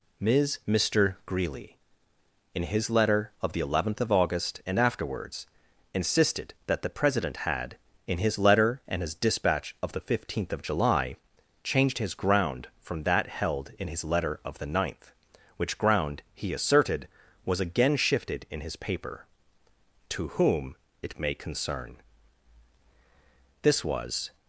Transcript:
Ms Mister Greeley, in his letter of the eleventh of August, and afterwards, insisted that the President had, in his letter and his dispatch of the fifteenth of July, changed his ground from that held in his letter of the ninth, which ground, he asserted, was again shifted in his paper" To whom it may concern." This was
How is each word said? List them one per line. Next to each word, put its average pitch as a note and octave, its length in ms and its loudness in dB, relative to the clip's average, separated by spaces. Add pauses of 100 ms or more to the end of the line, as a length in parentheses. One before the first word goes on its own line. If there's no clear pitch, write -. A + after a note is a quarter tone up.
(180)
Ms C3+ 460 2
Mister G#2 600 2
Greeley, F2 500 -4 (760)
in F2+ 80 0
his G#2+ 260 -2
letter G#2+ 500 2
of - 140 -2
the E2+ 60 -2
eleventh D#2+ 420 0
of A#2+ 100 0
August, F2+ 540 0
and F#2+ 140 0
afterwards, G#2 680 -2 (480)
insisted - 600 0 (140)
that E2 140 -2
the - 60 -4
President A#2 500 -2
had, C2 380 -4 (300)
in F2 120 -2
his G#2+ 200 0
letter G#2+ 500 6
and F2 140 -2
his D#2+ 120 -4
dispatch F2 680 0
of F2+ 100 -4
the F#2 80 -4
fifteenth - 540 -4
of D#2 80 -8
July, D#2 560 0 (460)
changed C3 340 2
his G2+ 160 -4
ground F#2 540 0 (120)
from E2 240 -6
that F2+ 240 2
held C#2+ 500 -4
in F2 100 -6
his D#2 160 -8
letter D#2+ 380 0
of D2 160 -10
the - 80 -6
ninth, E2 440 -4 (480)
which - 200 -4
ground, E2+ 440 2 (120)
he F2+ 200 -6
asserted, B2 520 2 (380)
was F2+ 160 0
again A#2+ 360 2
shifted G#2 520 -2
in D#2 140 -8
his D#2+ 140 -10
paper" - 500 -8 (840)
To E2 180 -4
whom D#2+ 480 0 (260)
it - 180 -10
may D2+ 140 -2
concern." C2 680 -8 (1600)
This - 240 4
was A#1+ 460 -4 (180)